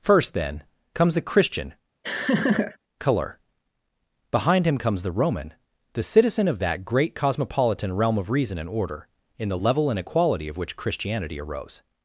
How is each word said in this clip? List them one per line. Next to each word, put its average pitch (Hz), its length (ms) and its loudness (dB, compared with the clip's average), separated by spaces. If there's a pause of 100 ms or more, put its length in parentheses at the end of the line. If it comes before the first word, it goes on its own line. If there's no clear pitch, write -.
First, - 320 4
then, 76 300 -4 (300)
comes 170 200 2
the 160 80 -2
Christian; - 540 0 (1200)
color 104 400 0 (920)
behind 156 360 2
him 147 100 2
comes 107 260 0
the 92 100 -2
Roman, 92 420 -2 (400)
the 113 80 -2
citizen 214 460 4
of 117 120 -2
that 90 260 -2
great 131 280 0
cosmopolitan 123 800 0
realm 110 240 2
of 95 120 -4
reason 117 280 0
and 80 100 -6
order, 85 400 -4 (300)
in 107 120 -4
the 92 80 -2
level 131 320 2
and 101 100 -2
equality 101 480 0
of 76 100 -8
which 87 180 -6
Christianity 95 640 -6
arose. 73 420 -8 (240)